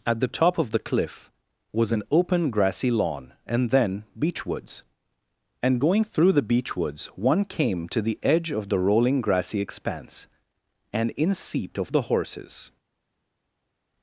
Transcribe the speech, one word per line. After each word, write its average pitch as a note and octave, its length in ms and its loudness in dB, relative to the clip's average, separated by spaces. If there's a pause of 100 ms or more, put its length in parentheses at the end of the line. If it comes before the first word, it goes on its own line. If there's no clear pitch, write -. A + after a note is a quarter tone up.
At A#2 160 0
the B2 80 0
top E3+ 300 2
of B2 140 -2
the A2 80 2
cliff - 500 -4 (420)
was A2 200 0
an A2 180 0
open F3 400 2
grassy G#2 400 2
lawn E2 440 -2 (120)
and A#2+ 240 0
then A2 360 2 (120)
beechwoods, F#2+ 640 -4 (800)
and B2+ 180 2
going F#3 280 2
through F3+ 260 4
the B2 320 2
beechwoods D2+ 440 -4 (100)
one C#3 260 2
came F#2 460 -2
to A2+ 120 -2
the G#2+ 220 -2
edge E3 300 0
of G#2 160 -4
the G2+ 100 2
rolling A#2 400 4
grassy G2+ 400 0
expanse, - 680 -8 (640)
and A2+ 180 0
in E3 240 0
seat - 420 -6
of F#2+ 140 -4
the C#3 120 2
horses. - 680 -4 (1300)